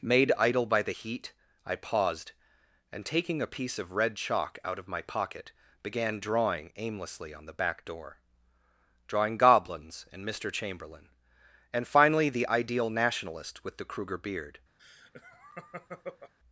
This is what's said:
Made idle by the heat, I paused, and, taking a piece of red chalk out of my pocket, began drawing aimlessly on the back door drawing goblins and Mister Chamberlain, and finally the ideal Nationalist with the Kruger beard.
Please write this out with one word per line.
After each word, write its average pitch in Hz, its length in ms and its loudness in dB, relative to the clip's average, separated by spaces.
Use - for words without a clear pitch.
Made 127 360 4
idle 120 280 4
by 107 160 4
the 101 120 -4
heat, - 420 -8
I 92 100 -2
paused, 92 560 0
and, 101 140 -10
taking 165 360 -2
a 110 60 -2
piece 127 300 -6
of 90 140 -8
red 107 240 0
chalk 98 480 -2
out 92 160 -6
of 92 80 -16
my 87 140 -6
pocket, - 500 -6
began 110 380 -2
drawing 104 560 0
aimlessly 95 560 -8
on 78 140 -16
the 80 60 -14
back 87 320 -2
door 82 320 -12
drawing 107 320 0
goblins 87 760 6
and 95 100 -10
Mister 104 280 -4
Chamberlain, 80 580 -10
and 120 140 -2
finally 151 420 6
the 120 180 0
ideal 117 440 0
Nationalist 110 760 -2
with - 140 -10
the 95 60 -8
Kruger 92 340 -6
beard. 82 400 -8